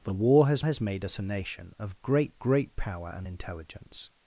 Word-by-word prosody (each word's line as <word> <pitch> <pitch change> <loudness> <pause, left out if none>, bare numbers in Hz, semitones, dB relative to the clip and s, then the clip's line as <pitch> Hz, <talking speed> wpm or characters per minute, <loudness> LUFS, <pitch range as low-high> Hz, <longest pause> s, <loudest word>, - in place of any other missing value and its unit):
The 100 - -6
war 130 +9 +5
has 145 0 +3
has 155 -6 0
made 100 -2 -5
us 100 - +4
a - - -6
nation 95 -2 -8
of 100 -3 -12
great 145 +2 -1
great 135 +2 -1
power 85 -5 -10
and 95 +1 -12
intelligence. 90 -3 -9
100 Hz, 195 wpm, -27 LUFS, 95-130 Hz, -, war